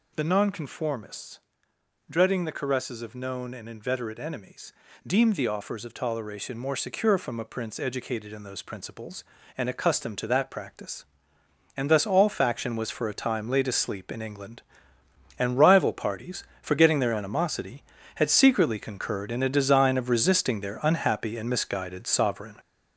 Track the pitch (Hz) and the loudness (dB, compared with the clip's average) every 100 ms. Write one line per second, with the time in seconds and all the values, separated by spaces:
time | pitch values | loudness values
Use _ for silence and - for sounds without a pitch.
0 | _ - 156 190 208 185 143 - 156 127 | _ -6 0 2 2 -2 -10 -4 -4 -4
1 | 98 - - - _ _ _ _ _ _ | -8 -16 -16 -20 _ _ _ _ _ _
2 | _ 160 185 190 165 - 139 135 - 117 | _ 2 4 4 -2 -4 0 0 -2 -8
3 | 113 123 131 127 123 123 113 113 104 127 | -10 -6 -6 -6 -8 -10 -12 -8 -4 -2
4 | 113 113 147 139 92 - - _ _ - | -4 -6 -8 -8 -12 -20 -20 _ _ -20
5 | 120 190 233 175 117 104 - 113 117 - | 0 4 4 4 0 -2 -6 -8 -8 -4
6 | 123 113 107 104 - 113 131 135 127 - | -4 -2 -6 -10 -10 -6 -6 -4 -6 0
7 | 220 190 - 117 110 - 113 - 135 127 | 2 2 0 -6 -6 -6 -8 -4 -4 -4
8 | - 117 104 107 104 98 - 107 - - | -4 -6 -6 -12 -12 -12 -12 -12 -12 -12
9 | 127 185 - _ - - 123 - 175 147 | -12 -14 -18 _ -14 -4 -4 0 0 0
10 | 123 101 110 127 131 - 101 - 190 - | -4 -8 -2 -2 -2 -10 -12 -16 -14 -14
11 | - _ _ _ _ _ _ - 143 156 | -16 _ _ _ _ _ _ -6 2 4
12 | 214 185 208 - 127 117 127 113 110 - | 6 4 4 4 0 0 -4 -4 -4 -4
13 | 110 104 120 110 107 135 131 - - 101 | -6 -4 -2 -2 0 0 0 -2 -2 -6
14 | - 113 110 104 101 117 _ - _ _ | -8 -8 -8 -10 -14 -16 _ -20 _ _
15 | _ _ _ - 123 123 160 190 139 - | _ _ _ -2 0 8 8 8 6 0
16 | 107 95 131 - - - - 214 160 151 | -4 -4 -10 -12 -14 -20 -2 6 6 6
17 | 123 110 98 127 170 - 95 135 _ - | 2 0 -2 -2 -2 -4 -8 -12 _ -20
18 | - - 147 - 269 254 151 107 - 101 | -20 -2 2 6 6 6 2 0 -6 -8
19 | - 101 104 120 131 139 135 135 135 131 | -4 -4 -2 -2 2 2 6 6 6 2
20 | 123 117 135 180 - 107 98 107 151 165 | 2 2 4 2 0 -2 -4 -2 0 2
21 | 127 107 110 117 117 123 - 98 92 92 | 2 0 -2 -4 -2 -2 -2 -4 -4 -8
22 | 110 - 107 95 107 104 _ _ _ | -4 2 2 0 -12 -16 _ _ _